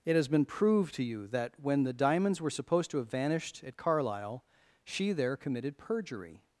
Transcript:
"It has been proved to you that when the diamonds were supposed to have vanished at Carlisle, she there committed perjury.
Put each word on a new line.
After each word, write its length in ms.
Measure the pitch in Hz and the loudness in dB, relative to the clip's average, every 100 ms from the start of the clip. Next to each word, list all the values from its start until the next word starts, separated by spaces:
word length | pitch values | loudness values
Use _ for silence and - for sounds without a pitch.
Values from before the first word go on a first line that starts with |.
"It 120 | 165 | 4
has 120 | 165 135 | 2 4
been 180 | 151 | 2
proved 500 | 143 - 214 214 165 | 2 2 4 4 2
to 80 | - | -2
you 240 | 120 110 101 | -4 -4 -4
that 320 | 123 120 - | -4 -4 -4
when 240 | 143 143 | 0 2
the 100 | 131 | 2
diamonds 480 | 123 139 170 196 175 | 2 4 4 2 0
were 80 | 156 | -2
supposed 400 | - 127 170 165 | -4 0 0 2
to 60 | 147 | -4
have 140 | 117 | -4
vanished 520 | 131 139 160 - - | -2 0 -2 -4 -14
at 140 | 135 - | -16 -6
Carlisle, 640 | 170 156 127 101 104 123 _ _ _ _ | 0 0 0 -4 -8 -12 _ _ _ _
she 280 | - - 202 | -12 -4 -2
there 260 | 175 127 135 | 0 -2 -2
committed 400 | 147 123 135 147 | -4 -4 -4 -10
perjury. 640 | - 226 185 113 85 78 _ _ | -6 -6 -4 -12 -12 -18 _ _